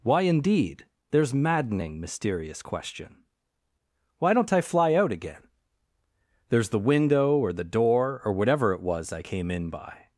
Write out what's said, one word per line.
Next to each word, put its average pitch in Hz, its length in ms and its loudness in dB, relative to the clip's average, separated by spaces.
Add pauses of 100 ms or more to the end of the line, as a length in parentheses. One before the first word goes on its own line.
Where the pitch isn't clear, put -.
Why 139 180 2
indeed? 165 640 0 (260)
There's 147 240 2
maddening, 113 640 -2
mysterious 85 640 -6
question. - 640 -12 (920)
Why 180 160 2
don't 233 180 2
I 180 100 4
fly 170 320 2
out 175 180 2
again? 82 320 -10 (1040)
There's 117 200 2
the 107 100 0
window 143 560 2
or 113 160 0
the 87 120 -6
door 117 600 0
or 107 80 0
whatever 110 400 2
it 90 100 -4
was 85 300 -4
I 80 100 -8
came 90 320 -4
in 85 180 -4
by. - 480 -14